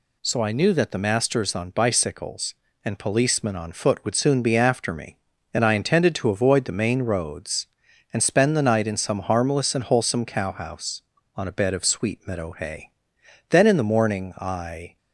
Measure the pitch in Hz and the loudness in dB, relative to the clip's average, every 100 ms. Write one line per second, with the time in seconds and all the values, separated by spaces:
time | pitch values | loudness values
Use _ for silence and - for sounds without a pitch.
0 | _ _ - 123 107 113 196 160 110 92 | _ _ -6 -2 -2 2 2 2 -2 -2
1 | 101 113 - 127 101 92 90 101 120 - | 0 0 0 -2 -2 -6 -6 0 2 2
2 | - - 82 95 - - _ _ 113 98 | -2 -4 -12 -8 -10 -12 _ _ -8 -6
3 | 107 107 123 - 107 95 85 - 147 - | -2 0 0 0 -4 -6 -10 0 0 0
4 | 107 - 151 135 117 113 123 127 - 80 | -2 0 2 2 2 4 2 0 -6 -10
5 | 71 _ _ _ _ 127 110 107 101 165 | -12 _ _ _ _ 0 2 2 2 2
6 | 175 156 120 98 123 139 131 92 110 127 | 2 2 -2 2 4 4 2 -2 0 0
7 | 120 98 78 76 - - - _ _ _ | 0 -2 -2 -8 -6 -6 -8 _ _ _
8 | _ 120 - - 139 156 135 110 107 104 | _ -2 2 4 4 4 4 2 0 -4
9 | - 104 92 113 131 143 131 135 113 120 | -4 -4 2 2 2 0 -2 -4 0 2
10 | - 120 113 110 95 90 80 82 - - | 2 -2 -4 -4 -4 -6 -12 -10 -12 -12
11 | _ _ _ - 92 87 95 92 - - | _ _ _ -8 -8 -2 -2 0 -2 -2
12 | 113 - - 87 82 - 78 78 - _ | -4 -6 -10 -8 -10 -8 -10 -10 -16 _
13 | _ _ - - _ 165 214 180 107 110 | _ _ -20 -20 _ 6 6 4 4 4
14 | 110 98 95 - 95 92 85 82 87 _ | 2 0 -6 -8 -6 -6 -8 -10 -14 _
15 | _ | _